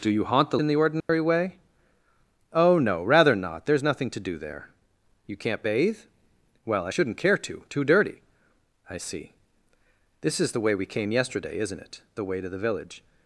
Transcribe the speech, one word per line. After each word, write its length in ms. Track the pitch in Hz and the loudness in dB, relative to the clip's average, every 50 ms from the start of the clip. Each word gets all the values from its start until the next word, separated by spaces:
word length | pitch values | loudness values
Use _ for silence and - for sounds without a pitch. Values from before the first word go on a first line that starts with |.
Do 80 | - 110 | 2 2
you 140 | 104 107 95 | 0 0 0
haunt 260 | 101 113 135 147 147 | 2 4 2 4 4
the 80 | - 120 | 0 0
in 80 | 151 | 0
the 80 | 151 147 | 2 2
ordinary 460 | 151 156 156 151 160 - - 165 160 | 2 2 2 0 -4 -2 0 -2 0
way?" 380 | 156 165 165 170 180 185 - _ _ _ _ _ _ _ _ _ _ _ _ _ _ _ _ _ _ _ | 2 0 0 0 -2 -4 -8 _ _ _ _ _ _ _ _ _ _ _ _ _ _ _ _ _ _ _
"Oh, 280 | - 165 170 175 180 170 | 2 4 6 6 6 6
no, 240 | 135 107 92 82 87 | 4 2 2 0 2
rather 320 | 107 143 165 160 147 117 | 4 6 8 8 6 6
not. 320 | 98 92 87 80 82 _ - | 4 0 -4 -8 -6 _ 0
There's 160 | 151 135 131 | 0 2 2
nothing 260 | 151 135 - 139 113 | 0 -2 -2 -4 -6
to 100 | - 110 | -6 -6
do 160 | 95 95 87 | -6 -6 -6
there." 380 | 76 78 76 71 73 - - _ _ _ _ _ _ _ _ _ _ _ - | -6 -8 -10 -10 -12 -16 -18 _ _ _ _ _ _ _ _ _ _ _ -14
"You 80 | 104 | -14
can't 260 | - - 120 107 - | -6 -4 -4 -4 -2
bathe?" 380 | - 110 104 120 160 214 220 - - _ _ _ _ _ _ _ _ _ _ _ _ | -2 0 2 2 2 0 0 -4 -16 _ _ _ _ _ _ _ _ _ _ _ _
"Well, 200 | 113 107 98 85 | -2 -2 -2 -2
I 40 | |
shouldn't 300 | 92 - - 175 117 101 | -2 -2 0 0 -2 -2
care 180 | - - 185 202 | 0 0 0 0
to. 300 | - - - 82 - - | 0 -2 -12 -14 -14 -16
Too 160 | _ - 143 139 | _ -6 -4 2
dirty." 380 | 135 160 202 170 - - _ _ _ _ _ _ _ _ _ _ _ _ _ _ | 4 4 4 4 0 -6 _ _ _ _ _ _ _ _ _ _ _ _ _ _
"I 80 | - 87 | -14 -12
see... 400 | 85 - - - 82 - - _ _ _ _ _ _ _ _ _ _ _ _ _ _ _ _ _ _ | -12 -10 -10 -12 -12 -14 -16 _ _ _ _ _ _ _ _ _ _ _ _ _ _ _ _ _ _
This 180 | - 156 - - | -4 -4 -2 -2
is 140 | 175 127 - | -4 -2 -2
the 80 | 123 | 0
way 120 | 107 110 104 | 0 0 0
we 120 | 95 98 | 0 -4
came 260 | - - 110 104 104 | -6 -4 -4 -2 0
yesterday, 460 | 110 123 127 127 - 101 82 76 82 | 0 0 -2 -2 -4 -6 -6 -6 -6
isn't 220 | 92 110 95 98 78 | -6 -6 -6 -6 -12
it? 200 | - - - - _ _ _ | -14 -18 -20 -20 _ _ _
The 80 | 113 104 | -8 -6
way 160 | 92 95 95 | -6 -6 -6
to 80 | 92 | -6
the 100 | 90 92 | -8 -8
village?" 460 | 92 101 117 104 82 - - - - _ _ _ _ _ | -4 -4 -4 -4 -4 -8 -12 -18 -20 _ _ _ _ _